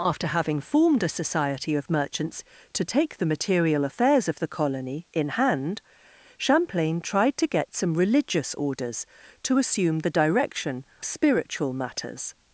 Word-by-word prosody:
After 175 -1 0
having 155 -2 0
formed 295 - +4
a 170 - -1
society 150 -3 -1
of 145 +3 -3
merchants 155 - -2 0.3
to - - 0
take 305 +3 0
the 185 - -1
material 160 -2 +2
affairs 250 - +3
of 155 -3 -2
the 165 - -2
colony 140 0 -4
in 155 -3 0
hand, 185 - 0 0.6
Champlain 175 - +2
tried 215 +10 +2
to 325 - +3
get 300 - -2
some 180 -4 0
religious 185 - +2
orders 130 -6 -4 0.4
to 265 0 +3
assume 175 -11 +2
the 170 +1 -2
direction 155 -4 +1 0.2
spiritual 170 - +1
matters. 130 -1 -6
165 Hz, 145 wpm, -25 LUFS, 145-215 Hz, 0.6 s, formed